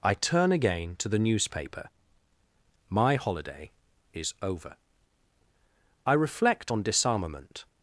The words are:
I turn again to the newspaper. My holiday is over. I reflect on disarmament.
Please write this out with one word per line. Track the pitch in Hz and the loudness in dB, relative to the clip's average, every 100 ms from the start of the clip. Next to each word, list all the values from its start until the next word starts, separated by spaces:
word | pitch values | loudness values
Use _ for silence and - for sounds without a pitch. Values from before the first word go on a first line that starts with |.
I | 98 | 2
turn | 98 - 170 185 | 0 0 2 4
again | 180 117 87 85 87 | 2 2 0 -6 -8
to | 101 | -2
the | 104 | 2
newspaper. | 110 110 - - 71 - - _ _ _ _ _ _ _ _ _ _ | 2 2 -2 -6 -8 -12 -16 _ _ _ _ _ _ _ _ _ _
My | 98 123 139 | 2 4 2
holiday | - 85 71 71 78 _ _ _ _ | -2 -4 -8 -14 -16 _ _ _ _
is | 82 80 - | -8 -8 -6
over. | 98 90 - - _ _ _ _ _ _ _ _ _ _ _ _ | -4 -4 -8 -20 _ _ _ _ _ _ _ _ _ _ _ _
I | - | 2
reflect | 147 156 - 240 220 - | 2 2 2 2 2 -2
on | 113 | 0
disarmament. | 101 - 127 110 85 71 - - - _ | 2 2 2 0 -2 -8 -14 -20 -20 _